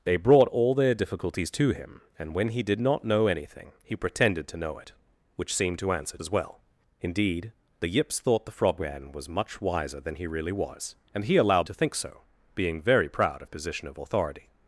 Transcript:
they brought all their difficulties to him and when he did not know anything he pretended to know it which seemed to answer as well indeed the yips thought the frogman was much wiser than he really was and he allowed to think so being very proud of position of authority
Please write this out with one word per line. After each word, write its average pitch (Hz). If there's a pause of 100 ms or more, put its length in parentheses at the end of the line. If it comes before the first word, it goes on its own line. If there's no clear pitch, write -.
they 90
brought 120
all 120
their 131
difficulties 92
to 143
him - (160)
and 80
when 104
he 117
did 101
not 131
know 110
anything 80 (120)
he -
pretended 92
to -
know 80
it - (420)
which -
seemed 90
to 95
answer 82
as 82
well 92 (400)
indeed 95 (280)
the 85
yips 117
thought 113
the 120
frogman 71
was 73
much 90
wiser 78
than 76
he 87
really 80
was - (180)
and 104
he 180
allowed 98
to 95
think -
so - (340)
being 82
very 104
proud 78
of -
position 80
of 67
authority 71 (200)